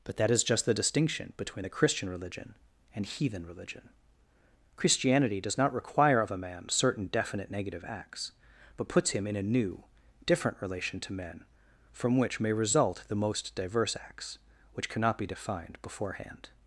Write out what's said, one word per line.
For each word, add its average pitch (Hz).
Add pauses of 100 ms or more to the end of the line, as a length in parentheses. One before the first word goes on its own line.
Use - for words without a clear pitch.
But -
that 110
is 117
just -
the 120
distinction 143
between -
the 95
Christian -
religion 90 (400)
and 104
heathen 101
religion. 90 (840)
Christianity 127
does 104
not 131
require 135
of 101
a 98
man 90
certain 110
definite 104
negative 98
acts, - (440)
but 104
puts -
him 101
in 104
a 101
new, 104 (420)
different -
relation 92
to -
men, 87 (460)
from 123
which 120
may 110
result 110
the 107
most 104
diverse 98
acts, - (360)
which -
cannot 113
be 104
defined 87
beforehand. - (160)